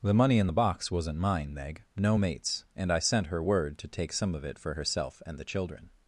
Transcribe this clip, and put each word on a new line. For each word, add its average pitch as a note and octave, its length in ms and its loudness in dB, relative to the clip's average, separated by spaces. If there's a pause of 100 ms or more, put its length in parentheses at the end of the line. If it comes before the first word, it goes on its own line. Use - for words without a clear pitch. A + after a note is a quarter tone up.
The G2+ 120 4
money B2 240 6
in G2 80 4
the F2 80 0
box G2+ 360 0
wasn't D#2+ 300 -2
mine, E2+ 340 0
Meg, C#2+ 300 -10 (140)
no G#2 200 4
mate's; - 500 0 (100)
and F2+ 180 0
I E2 60 4
sent G2+ 280 0
her E2 160 -2
word D#2+ 380 0
to - 100 -12
take E2+ 240 -4
some F#2+ 220 -2
of D2 100 -6
it C#2+ 140 -8
for D#2 160 -6
herself D2 500 -4
and D#2 140 -12
the - 60 -12
children.' F2+ 460 -6 (180)